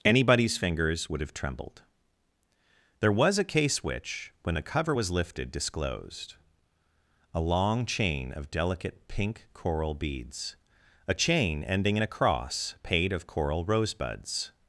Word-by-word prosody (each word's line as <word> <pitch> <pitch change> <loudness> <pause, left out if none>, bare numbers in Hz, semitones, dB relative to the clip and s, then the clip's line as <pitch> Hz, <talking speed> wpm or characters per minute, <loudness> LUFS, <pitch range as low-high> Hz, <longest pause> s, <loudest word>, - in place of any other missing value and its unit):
Anybody's 120 0 +7
fingers 85 -3 0
would - - -4
have - - -6
trembled. 65 -2 -8 1.2
There 105 - +6
was 195 - +5
a 205 - +4
case 155 -5 +2
which, - - -6
when 85 - -1
the 75 - -1
cover 155 - 0
was 115 -9 0
lifted, 85 -8 -3
disclosed - - -5 1.0
a 85 - 0
long 95 +8 +2
chain 85 - 0
of 75 -1 -10
delicate 85 +2 -3
pink 105 +2 -5
coral 80 -3 -2
beads, 70 -5 -6 0.5
a - - +3
chain 90 - +3
ending 100 +2 +2
in 110 - +2
a 110 - +3
cross 65 -9 0
paid 90 +3 +2
of 95 -4 -4
coral 80 +4 -2
rosebuds. 110 0 -1
90 Hz, 140 wpm, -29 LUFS, 80-115 Hz, 1.2 s, Anybody's